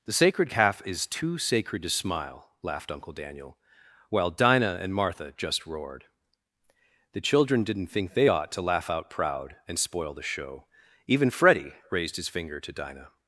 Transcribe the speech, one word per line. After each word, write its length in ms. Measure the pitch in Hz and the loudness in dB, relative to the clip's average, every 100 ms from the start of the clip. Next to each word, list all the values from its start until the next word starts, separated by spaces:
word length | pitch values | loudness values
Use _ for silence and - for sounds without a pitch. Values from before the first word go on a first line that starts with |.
"The 80 | - | -2
sacred 380 | - 175 - 156 | 4 4 4 0
calf 320 | 117 104 - | 4 4 4
is 220 | 98 87 - | -6 -6 -6
too 320 | - 160 170 | -4 -4 -2
sacred 440 | - 117 101 104 | 0 0 0 -6
to 60 | 82 | -4
smile," 640 | - 98 82 69 64 - _ | -4 -2 -4 -4 -12 -20 _
laughed 300 | 87 73 - | -8 -8 -8
Uncle 220 | 71 - | -10 -10
Daniel, 440 | 78 73 71 69 _ _ _ _ _ _ | -12 -10 -12 -16 _ _ _ _ _ _
while 200 | 104 87 | 0 0
Dinah 480 | 82 123 127 107 87 | 4 6 6 4 -2
and 120 | 92 | -2
Martha 380 | 98 95 - 76 - | 0 0 -2 -14 -8
just 280 | 82 - - | -6 -6 -6
roared. 380 | 78 71 65 _ _ _ _ _ _ _ _ _ _ _ | -10 -10 -14 _ _ _ _ _ _ _ _ _ _ _
The 80 | 101 | -6
children 420 | - 143 135 131 | 2 4 6 4
didn't 240 | 104 101 90 | 2 -4 -4
think 240 | 104 92 | -4 -2
they 140 | - 135 | 4 4
ought 240 | 85 76 | 4 -2
to 100 | - | -4
laugh 280 | 90 87 - | 0 0 0
out 180 | 82 - | -6 -6
proud 480 | - 78 69 69 - - | -4 -2 -2 -10 -16 -8
and 100 | 85 | -4
spoil 340 | - 87 78 | -2 -2 -6
the 100 | 71 | -8
show; 440 | - - 69 67 _ _ _ _ - | -8 -8 -10 -12 _ _ _ _ -2
even 240 | 135 131 | 2 2
Freddie 440 | - 175 120 71 - _ | 6 6 6 0 -18 _
raised 260 | 92 82 - | -2 -2 -6
his 120 | 85 | -6
finger 320 | 90 82 73 | -6 -6 -10
to 120 | - | -10
Dinah. 380 | 73 69 67 67 _ | -10 -10 -12 -20 _